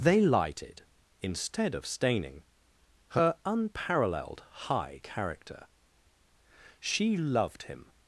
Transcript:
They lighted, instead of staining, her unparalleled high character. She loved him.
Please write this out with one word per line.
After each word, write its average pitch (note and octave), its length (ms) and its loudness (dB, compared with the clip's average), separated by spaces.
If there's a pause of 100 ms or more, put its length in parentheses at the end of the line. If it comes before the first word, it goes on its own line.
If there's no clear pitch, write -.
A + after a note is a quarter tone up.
They F3 180 6
lighted, G#2 640 2 (400)
instead C3+ 540 -2
of - 100 -8
staining, E2 560 -2 (680)
her E3 260 2 (100)
unparalleled F3 1040 -2
high C#2+ 540 -6
character. - 640 -8 (1120)
She G#3+ 380 2
loved B2 460 2
him. - 280 -14 (160)